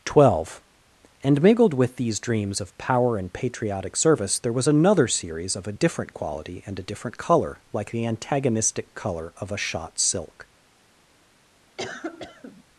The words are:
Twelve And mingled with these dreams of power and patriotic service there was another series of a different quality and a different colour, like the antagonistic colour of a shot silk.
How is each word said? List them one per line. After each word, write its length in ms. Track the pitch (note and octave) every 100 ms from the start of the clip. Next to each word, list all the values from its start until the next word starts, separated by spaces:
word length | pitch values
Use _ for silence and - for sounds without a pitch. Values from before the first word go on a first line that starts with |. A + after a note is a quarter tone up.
Twelve 580 | - D3+ C3+ E2 D#2+ - _ _ _ _ _ _
And 180 | C#3 C#3+
mingled 340 | F3+ A#3 A3+
with 220 | C3 B2+ -
these 220 | A#2 G#2
dreams 400 | - A2 G2+ G2
of 160 | G2+ -
power 380 | - B2 B2 A2
and 140 | F2+
patriotic 640 | - B2+ - G#2+ G2 F#2+
service 440 | - D#3+ C3+ G2 -
there 140 | A#2
was 140 | A#2+ C#3
another 400 | D3+ F3+ F#3+ A#2
series 480 | - F2 D#2+ F#2
of 120 | G2+ G#2
a 60 |
different 420 | G2+ E3+ - G2+
quality 500 | - D#2+ D2+ E2 F#2 -
and 140 | F#2+
a 40 |
different 340 | F#2 G#2 A#2+ -
colour, 420 | - E3+ E2 - _
like 160 | A2+ G#2
the 160 | A#2 A#2
antagonistic 880 | A2+ - C#3+ C3+ A2 A2 - -
colour 400 | - G#2+ E2 E2 -
of 140 | G2
a 60 | G2+
shot 420 | - F#2 E2 -
silk. 480 | - F#2+ D#2 - - _ _ _ _ _ _ _ _ _ _ _ _ - - - E4 - - - - G3+ _